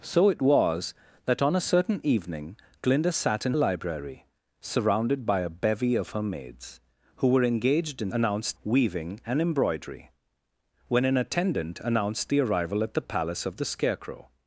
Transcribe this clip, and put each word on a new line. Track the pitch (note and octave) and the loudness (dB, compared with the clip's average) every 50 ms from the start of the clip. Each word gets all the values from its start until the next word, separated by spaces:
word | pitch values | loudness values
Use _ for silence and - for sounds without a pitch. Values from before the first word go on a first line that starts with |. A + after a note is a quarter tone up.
So | - - - E3+ F#3+ G#3 | -14 0 2 4 4 4
it | F3 - | 4 4
was | C3 C3+ D3 B2+ G2+ E2+ D#2+ F2 - - - _ _ - _ _ _ | 4 4 6 6 4 4 2 -2 -4 -8 -12 _ _ -20 _ _ _
that | - B2 - | -2 0 2
on | C#3+ C#3+ F3 | 2 2 2
a | F#3 | 0
certain | - - - F3+ F3+ - G#3 E3 - | 0 2 2 2 2 2 -4 -2 0
evening | D3 B2+ G#2 F2 F2+ E2 D2+ D2+ D#2+ A2 _ _ _ _ _ | 2 0 2 0 -4 -8 -8 -8 -10 -12 _ _ _ _ _
Glinda | - B2+ C3 C#3+ D#3+ F3 | 0 2 2 2 2 0
sat | E3 - - B2+ G#2+ G#2+ - | -2 0 0 0 -2 0 0
in | C3 B2+ | -2 0
library, | D3+ C#3 G2+ F#2 E2 - F2 D#2+ D2+ C#2+ C#2+ C2 - _ _ _ _ _ _ _ _ | 2 2 0 0 -2 -2 -4 -4 -4 -6 -8 -12 -14 _ _ _ _ _ _ _ _
surrounded | - - - B2+ G#2 G#2+ G2+ A2 A2+ A#2 C#3+ C3+ A#2+ | -14 -4 -2 0 2 2 2 2 2 0 -2 -2 0
by | A2+ G2+ F#2 | 0 0 0
a | F2+ E2+ | 0 -2
bevy | E2 E2+ - G#2+ A2 G#2+ B2+ B2 B2 | -4 -2 0 0 0 0 0 0 0
of | A2 F2+ - | 0 -2 -2
her | - G#2+ G#2 | -4 -4 -4
maids, | G#2 F2+ D2 C2 B1 A#1+ - - - - - _ _ _ _ _ _ _ | -2 -4 -6 -8 -12 -14 -16 -18 -18 -18 -20 _ _ _ _ _ _ _
who | - C#3 | 0 2
were | B2+ B2+ C3 B2 | 4 4 4 4
engaged | A#2+ A#2+ A2 A2+ C3 C#3+ D#3+ E3 D#3 C3+ - | 4 2 2 2 2 2 2 -2 -4 -8 -6
in | G#2+ | -6
announced, | F#2+ G#2+ A#2 A#2 G#2+ G2+ G#2+ G#2+ - - _ _ | -2 0 0 0 0 0 -2 -4 -6 -10 _ _
weaving | G#2 A2+ C#3 C3 G2+ E2+ E2+ D#2+ E2+ G2 A2+ _ | 0 2 2 2 2 0 -4 -6 -6 -10 -10 _
and | A2+ B2+ D3 | -4 -2 0
embroidery, | E3 F3 D#3 C#3 A#2+ F2+ E2 D2+ - C#2+ C2+ B1+ - - _ _ _ _ _ _ _ _ _ _ _ _ _ _ _ | 0 0 0 2 2 0 0 -4 -6 -12 -14 -14 -16 -20 _ _ _ _ _ _ _ _ _ _ _ _ _ _ _
when | _ A#2+ B2 C3 | _ 2 2 4
an | C3 C3+ | 4 2
attendant | C3 A#2+ - - E3+ F#3 G3 C#3 F2+ D#2 E2 F2 - | 2 0 0 -2 0 0 0 0 -2 -2 -4 -8 -6
announced | - A#2 A#2 A2+ G2+ G#2 A2 - - | -2 0 0 2 0 0 -4 -6 -4
the | - C#3+ C#3+ | 0 0 0
arrival | C3+ G#2+ G2+ F2 E2+ E2 G2 G#2 A2 | 2 2 0 0 0 0 -2 -2 -2
at | G#2+ _ | -2 _
the | - | -4
palace | - - - F2+ D#2+ E2 F2 - - | -4 -2 -2 -2 -2 -2 -4 -4 -6
of | F#2+ F2+ | -6 -6
the | - C#3+ | -6 -6
Scarecrow. | - - - - B2+ G2+ - - - C2+ A#1+ - _ _ _ _ | -8 -4 -2 -2 -2 -2 -4 -8 -12 -12 -14 -16 _ _ _ _